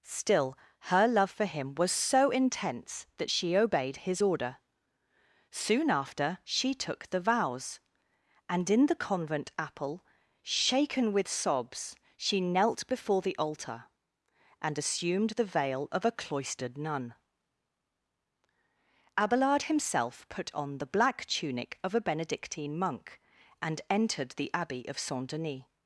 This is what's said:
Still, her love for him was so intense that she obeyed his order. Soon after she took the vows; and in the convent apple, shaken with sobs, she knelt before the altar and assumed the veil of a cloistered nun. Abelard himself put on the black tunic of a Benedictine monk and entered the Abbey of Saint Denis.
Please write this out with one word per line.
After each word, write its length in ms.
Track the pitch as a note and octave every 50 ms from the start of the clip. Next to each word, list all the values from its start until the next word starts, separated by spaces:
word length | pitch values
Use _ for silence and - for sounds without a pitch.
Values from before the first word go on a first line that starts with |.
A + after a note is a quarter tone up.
Still, 560 | _ - - - - - G#3 E3 C3+ C3 C3 _ - _ _ _ -
her 220 | - F#3 F#3 G#3
love 240 | A#3+ A#3+ G3+ G3 F#3+
for 140 | - - G#3+
him 300 | F#3 - D3+ C3 C#3 C#3
was 160 | D3+ F3 F#3
so 400 | - - - - - C4 C#4 C#4+
intense 720 | - C4 C4 B3+ - - - E3+ B2 A#2+ - - - - - _ _
that 140 | - E3 -
she 260 | - - - E3+ F3
obeyed 520 | G3 A3+ A3 - D3 C3 C3 C#3 - - F#3
his 140 | F3+ -
order. 360 | G#3 G3 E3+ - A#2+ B2 C3 - _ _ _ _ _ _ _ _ _ _ _ _ _ _ _ _ _ _
Soon 400 | - - - - G#3+ C4 E4 D4
after 480 | F#3 C#3+ C#3 - - - C#3+ D3+ F#3 - _
she 300 | - - - - C4 C4
took 360 | - - - - _ - -
the 100 | - F#3
vows; 600 | F3 A3 A#3 A#3 F3+ C#3 A#2+ C3 - - - - _ _ _ _ _ _ _ _ _ _ _ _ _ -
and 220 | F3 F3+ F3+ F3+
in 160 | G#3 A#3 C#4+
the 80 | C#4+ E4+
convent 560 | _ - - G3+ F3 E3 D3+ D#3 D3 - - _ -
apple, 460 | D#3+ D3 _ - D3 C#3 D3+ F#3 _ _ _ _ _ _ _ _
shaken 720 | _ - - - - - B3+ C4+ D4 D4 - C4 A#3+ A3
with 160 | G3 G3+ F#3+ -
sobs, 680 | - - - F#3+ D3 B2+ A#2 - - - - - - _ _ _ _
she 240 | _ - - G#3 F#3+
knelt 460 | F3+ F3+ F3 F#3 G3+ A3+ - - -
before 360 | - B3+ - - - G3 F#3+
the 140 | - G3 -
altar 480 | - D3+ D#3 D3+ - - - A2+ A#2 A#2 _ _ _ _ _ _ _ _ _ _ _ _ _ _ _
and 160 | - D#3 D3
assumed 540 | D3 D3 - - - F3 E3+ F3 G3 G#3+ A3
the 160 | G#3+ - A#3
veil 420 | F#3+ - E3 C#3 C#3 C3 C3+ C#3+ -
of 120 | - F#3 -
a 80 | A#3
cloistered 680 | - - - - D#3 C#3 C3 - - - B2+ A#2+ B2 D3
nun. 340 | D3+ D#3+ D3+ C#3 B2 A#2 A#2+ _ _ _ _ _ _ _ _ _ _ _ _ _ _ _ _ _ _ _ _ _ _ _ _ _ _ _ _ _ _ _ _ _ _ _ _ _ _ _ _
Abelard 480 | - G#3+ G3+ A#3+ B3+ C4+ C#4 C#4+ C#4+ -
himself 640 | - D#4 D4+ - - - C#3+ A#2 B2 - - - _
put 240 | - - E3+ - -
on 240 | D3 C#3+ C#3+ C#3+ C3+
the 80 | C#3+
black 400 | - - G3 A#3 C4 - - -
tunic 520 | - - - - D3 B2+ A#2+ A#2+ _ - _ -
of 100 | F#3+ F#3+
a 80 | A#3
Benedictine 760 | A3 E3+ D#3 D#3 E3 - D#3 - - - - D#3+ D3 C#3+ D3
monk 440 | E3+ F#3+ F3 C3+ - _ - - _ _ _ _ _ - - - _
and 200 | - D#3+ D#3+ D3+ - _
entered 400 | F#3+ G#3 A3+ A3 - - C3+ B2+
the 200 | - - C#3+ - -
Abbey 320 | F3 E3+ - B2+ B2+ A#2
of 120 | - C3+ -
Saint 300 | - - C#3+ B2+ C3 C3
Denis. 380 | D3+ D#3 E3 D#3 C#3 C3 B2+ _ _ _ _